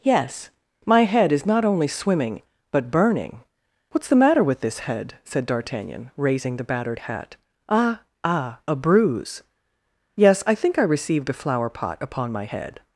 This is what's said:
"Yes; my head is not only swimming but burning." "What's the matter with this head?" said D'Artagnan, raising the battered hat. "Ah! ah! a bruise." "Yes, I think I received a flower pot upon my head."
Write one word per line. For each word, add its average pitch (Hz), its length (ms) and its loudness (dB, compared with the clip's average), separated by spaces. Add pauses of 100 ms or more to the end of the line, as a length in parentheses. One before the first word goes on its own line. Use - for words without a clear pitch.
"Yes; 185 460 0 (360)
my 226 180 6
head 202 280 4
is 143 140 0
not 220 180 2
only 190 240 2
swimming 139 540 -2 (300)
but 131 180 0
burning." 160 520 0 (500)
"What's - 160 -4
the - 80 4
matter 269 280 6
with 135 180 0
this 113 180 -4
head?" - 440 -6
said 131 220 -4
D'Artagnan, 117 720 -6
raising 135 400 -2
the 127 60 -8
battered 120 360 -6
hat. - 360 -10 (340)
"Ah! 233 320 0 (220)
ah! 143 440 -4
a 156 80 -2
bruise." 160 680 2 (720)
"Yes, 196 320 6
I 220 80 2
think 349 240 0
I 269 40 2
received 151 460 0
a 135 40 -4
flower 123 360 -4
pot 87 300 -8
upon 120 320 -6
my 104 140 -6
head." - 380 -10 (140)